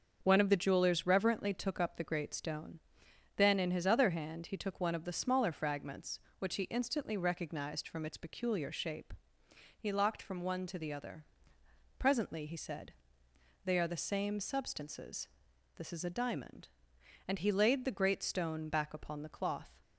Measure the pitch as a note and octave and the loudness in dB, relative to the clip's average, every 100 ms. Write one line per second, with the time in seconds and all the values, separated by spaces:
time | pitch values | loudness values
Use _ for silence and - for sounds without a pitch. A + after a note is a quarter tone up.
0 | _ _ F#3+ F#3+ G3+ F#3+ F#3+ F#3 F3+ E3+ | _ _ 4 6 6 4 6 6 6 4
1 | - F#3+ A3 A3+ G3+ F#3+ G3 - F3 - | 4 4 4 2 -2 -2 -4 -2 -4 -2
2 | E3 D#3 D3 - - D#3 E3+ E3 _ _ | -4 -2 -4 -6 -4 -6 -8 -14 _ _
3 | - - - - G3+ G3 F3+ F3+ F3 A#3 | -20 -20 -14 4 6 6 2 2 4 6
4 | A3+ E3 D3+ E3 E3+ F#3 G3 - F3 E3 | 4 2 -4 -6 -6 -4 -6 -2 -2 0
5 | E3+ - - C4 A3+ - D3+ D3 C#3+ C#3 | -4 -4 2 4 2 0 -2 -2 -6 -8
6 | - - - _ F#3 - F#3 A#3+ B3 D4+ | -10 -12 -14 _ -4 -2 -2 -2 -2 -4
7 | - G#3 F3 F3 E3 D#3 C#3+ D3+ - D#3+ | -2 0 0 0 -4 -4 -4 -6 -6 -6
8 | D#3 - E3 - A#3+ G3+ C#3+ - E3+ D#3 | -6 -8 -12 -4 -2 0 -2 -4 -6 -6
9 | - - _ _ _ - - _ G#3+ G3 | -10 -14 _ _ _ -20 -20 _ -2 2
10 | G3+ A3 - F3+ F3+ F#3 F#3 E3+ D#3 C#3+ | 0 0 -8 -4 -2 -2 -4 -6 -6 -6
11 | - D#3 - _ - _ - - - _ | -8 -12 -16 _ -20 _ -20 -20 -20 _
12 | C4 B3+ - E3 D3+ E3 - D3 - - | 2 4 0 -4 -6 -8 -6 -8 -8 -18
13 | _ _ _ _ _ _ F#3 F3+ E3+ E3+ | _ _ _ _ _ _ 0 2 2 -2
14 | - G3 G3+ G#3 - C#4 - - D3 - | -2 -2 0 -2 -2 -2 -4 -8 -8 -10
15 | C2 - - _ _ _ _ - D#3+ E3 | -8 -8 -10 _ _ _ _ -12 -8 -4
16 | F3 F3 B3 E3+ - - - _ _ _ | -4 -2 -2 -2 -6 -14 -20 _ _ _
17 | - - - F#3+ G3 F#3+ G#3+ C4+ B3+ G3 | -20 -16 -6 0 2 6 4 4 0 2
18 | F#3+ G3 - - E3 D#3 D#3 D#3 D3 D#3 | 2 2 -2 -2 -2 -2 -2 -2 -2 -8
19 | - D3 D3+ - F3+ C#3+ - - _ | -8 -6 -8 -4 -2 -2 -8 -20 _